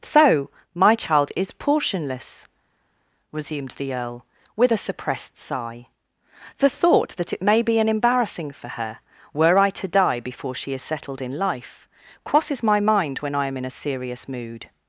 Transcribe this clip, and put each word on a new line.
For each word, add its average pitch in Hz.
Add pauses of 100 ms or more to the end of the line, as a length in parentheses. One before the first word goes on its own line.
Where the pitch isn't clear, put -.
"So 190 (240)
my 196
child 151
is 190
portionless," 175 (840)
resumed 147
the 135
earl, 123 (320)
with 240
a 208
suppressed -
sigh. 120 (720)
"The 269
thought -
that -
it -
may 214
be 226
an 220
embarrassing 220
for -
her, 113 (340)
were 165
I 196
to -
die 170
before 127
she -
is 131
settled 139
in 131
life, 170 (380)
crosses 294
my 208
mind 196
when 143
I 139
am 135
in 127
a 127
serious 127
mood. 117 (180)